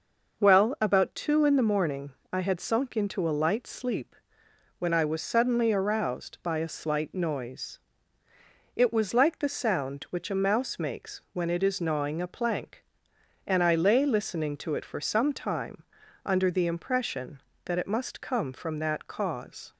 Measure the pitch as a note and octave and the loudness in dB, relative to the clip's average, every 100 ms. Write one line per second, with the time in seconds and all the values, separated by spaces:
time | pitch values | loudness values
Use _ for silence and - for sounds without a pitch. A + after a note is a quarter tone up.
0 | _ _ _ _ G3+ F#3+ A3 C#4 G3+ G3 | _ _ _ _ 8 8 6 0 2 4
1 | F#3+ - - D4+ D4 C#4 A3 G3+ E3 C#3 | 2 -2 0 4 4 4 4 2 2 -2
2 | C#3+ - _ F#3 F#3 F3+ - A3+ C4+ A3 | -8 -14 _ -2 0 -2 0 0 0 -2
3 | G3+ - E3 D3+ D#3 A3+ - - B3 F#3 | -2 0 0 2 0 0 -6 -6 -4 -4
4 | A#2 _ _ _ _ _ _ _ F3 E3 | -6 _ _ _ _ _ _ _ 0 2
5 | D#3 D#3+ - A#3 B3 A#3+ A3+ G3+ G3 A3 | 2 -2 0 2 2 2 2 2 0 0
6 | D3+ C3 - - F3 D#3+ D#3+ - D#3 D3+ | -2 -4 -10 -8 -4 -2 -2 -4 -2 -2
7 | D#3 F#3 E3+ C#3+ B2 C3 - - _ _ | -2 -2 -2 -2 -6 -10 -12 -14 _ _
8 | _ _ _ _ - _ _ - B3 A3+ | _ _ _ _ -20 _ _ 0 2 2
9 | G3+ A#3 D4+ - C#4+ - A3+ F3 C3+ C#3+ | 0 2 2 2 -4 -2 0 0 -2 -6
10 | - F3+ - G3 G3 A3 B3+ - D#3 G#2+ | -6 -8 -4 0 2 0 -2 -4 -4 -4
11 | - - _ F3+ E3+ F3 G3 F#3+ E3 D3+ | -10 -18 _ -4 -2 0 0 0 -2 0
12 | C#3+ D#3+ F3+ - A#3 E3 - - _ _ | -2 -2 -6 -2 -2 -2 -6 -18 _ _
13 | _ _ _ _ - F#3 F3 E3 F#3 A#3+ | _ _ _ _ -2 2 4 4 4 4
14 | C#4+ G#3+ - E3 D3+ D3 - C#3 - D3 | 4 0 0 -4 -2 -4 -4 -4 -4 -8
15 | - G#3+ C#4+ C#4 G#3+ D#3+ A#2+ - - _ | -2 0 0 -2 -4 -4 -4 -10 -20 _
16 | - _ - F#3+ F#3 F3+ E3+ E3+ - B3+ | -20 _ -2 2 2 2 0 -2 -2 -2
17 | B3 - B2+ C#3+ _ _ - F3 - G#3+ | -2 -8 -8 -12 _ _ -4 -4 0 -4
18 | - - - B3 C#3 C3+ E3 D3+ D#3 D#3 | -4 -12 -4 -2 -2 -6 -6 -4 -4 -4
19 | - - G3 B2+ - - - | -8 -4 -2 -2 -8 -16 -16